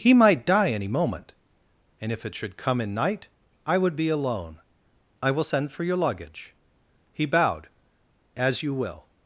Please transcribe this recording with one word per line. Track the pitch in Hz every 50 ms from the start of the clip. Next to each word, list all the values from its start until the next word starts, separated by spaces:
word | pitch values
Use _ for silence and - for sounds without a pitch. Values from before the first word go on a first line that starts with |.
He | - 240 254
might | 247 226 214 185 123 -
die | - 185 208 202 151
any | 113 101 101
moment, | 98 113 151 175 127 92 73 - - _ _ _ _ _ _ _ _ _ _ _ _ _ _
and | 110 110
if | 117 110 -
it | 110 -
should | - - 101 -
come | - - 135 127 123
in | 113 104 101
night, | 110 127 180 214 214 - _ _ _ _ _ _ _ _
I | 151 170
would | 190 185 180 156
be | 143 160 160
alone. | 156 147 139 127 117 98 87 80 78 78 _ _ _ _ _ _ _ _ _ _ _ _
I | - 135
will | 135 151
send | 160 - - 139 143 143 -
for | - 170
your | 175 180
luggage." | 180 170 139 104 85 85 73 - - - - _ _ _ _ _ _ _ _ _ _ _ _
He | _ - 151
bowed. | 143 151 170 165 117 85 80 - - _ _ _ _ _ _ _ _ _ _ _ _ _
"As | - 127 131 123 -
you | - 147 139
will." | 131 123 95 71 67 _ _ _ _ _